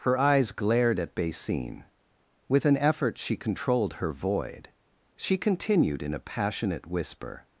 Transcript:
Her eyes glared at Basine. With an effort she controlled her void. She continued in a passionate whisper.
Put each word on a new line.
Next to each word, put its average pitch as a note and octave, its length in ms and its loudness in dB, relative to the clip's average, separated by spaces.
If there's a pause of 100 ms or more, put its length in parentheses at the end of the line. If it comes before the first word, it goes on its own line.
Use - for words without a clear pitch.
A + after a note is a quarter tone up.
Her B2+ 160 2
eyes C#3 340 4
glared A#2 480 2
at E2+ 140 -4
Basine. C#2+ 720 -4 (640)
With C3+ 160 2
an C#3+ 100 6
effort C#3 440 0
she - 180 -2
controlled A2 580 0
her E2+ 160 -2
void. D2+ 580 -4 (460)
She - 220 0
continued D#3+ 640 2
in D2 140 -4
a C#2+ 40 -6
passionate G#2 680 -4
whisper. D2+ 580 -6 (140)